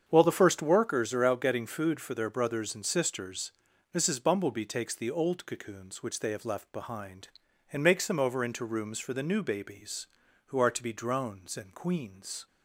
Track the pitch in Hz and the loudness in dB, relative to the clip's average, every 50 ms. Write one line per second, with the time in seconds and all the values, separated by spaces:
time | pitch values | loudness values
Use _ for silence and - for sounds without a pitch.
0 | _ _ 165 160 160 170 - - 190 170 - - 160 147 175 214 226 226 151 127 | _ _ 8 8 8 8 6 8 6 6 6 4 2 4 4 4 4 2 0 0
1 | 113 104 127 123 123 127 127 123 139 131 123 120 113 110 - - 156 165 151 - | 0 0 0 2 4 4 4 4 2 0 0 0 -4 -6 -4 -2 0 0 0 -2
2 | - - 127 117 110 107 - 127 120 117 117 113 107 101 - 107 98 - - 175 | -6 -8 -4 -4 -4 -4 0 0 0 0 0 -2 -4 -6 -8 -6 -6 -2 -2 0
3 | 160 - - - 95 92 95 - - - _ _ _ _ _ _ _ _ - 175 | -2 -2 -4 -6 -10 -10 -8 -10 -10 -10 _ _ _ _ _ _ _ _ -2 0
4 | - - 147 123 _ 160 175 196 180 143 110 110 107 - - 123 113 - - - | 0 0 0 2 _ 4 4 4 2 0 0 -2 -6 -2 -2 -4 -4 -4 -6 -4
5 | 117 117 147 170 160 175 180 180 - - 117 - - - 101 98 95 95 - - | -4 -4 0 0 0 0 0 -2 -6 -10 -10 -10 -10 -14 -14 -14 -14 -16 -14 -10
6 | - 113 - - - 113 107 101 - 117 104 98 - _ - 107 95 - 120 107 | -8 -8 -6 -4 -4 -4 -4 -4 -4 -4 -4 -4 -6 _ -12 -10 -8 -8 -8 -10
7 | 101 95 92 95 - - _ - _ _ _ _ _ _ - 143 147 170 185 180 | -10 -12 -14 -18 -20 -20 _ -20 _ _ _ _ _ _ -4 4 4 4 4 4
8 | - - 196 151 135 127 120 131 123 120 113 - 123 110 113 110 107 107 110 - | 0 -2 0 2 2 2 2 0 -2 -2 -4 -6 -6 -2 -2 -2 -2 -4 -8 -8
9 | - - 123 131 139 160 202 220 175 - 107 101 98 - - - 85 - - - | -6 -4 -4 -4 -2 0 -2 -2 0 -2 -2 -2 -4 -12 -14 -16 -12 -10 -10 -10
10 | - _ _ _ _ _ _ _ _ _ - 131 123 120 117 - 120 120 107 - | -10 _ _ _ _ _ _ _ _ _ 2 4 4 4 4 0 -6 -6 -6 -4
11 | 117 120 127 135 131 113 98 95 92 - - 127 101 95 92 - - 175 180 165 | -2 -2 -2 0 -2 -4 -8 -10 -12 -10 -10 -10 -10 -12 -16 -6 -2 -2 -2 -2
12 | 127 98 95 95 92 - - - - _ _ _ | -4 -8 -14 -16 -14 -12 -12 -12 -14 _ _ _